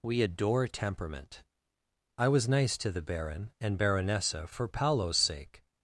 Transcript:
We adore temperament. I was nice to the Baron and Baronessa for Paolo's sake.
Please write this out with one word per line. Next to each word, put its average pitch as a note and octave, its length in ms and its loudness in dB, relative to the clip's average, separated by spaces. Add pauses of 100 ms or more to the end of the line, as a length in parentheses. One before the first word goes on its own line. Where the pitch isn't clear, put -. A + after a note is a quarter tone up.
We A#2 200 2
adore G#2+ 440 2
temperament. E2 760 -6 (720)
I A#2+ 120 2
was C3+ 200 4
nice C3+ 300 2
to G#2 140 -2
the F2 100 -4
Baron D#2+ 580 -6
and G2+ 160 0
Baronessa F#2+ 720 0
for - 180 -4
Paolo's A#2+ 520 0
sake. - 440 -2 (220)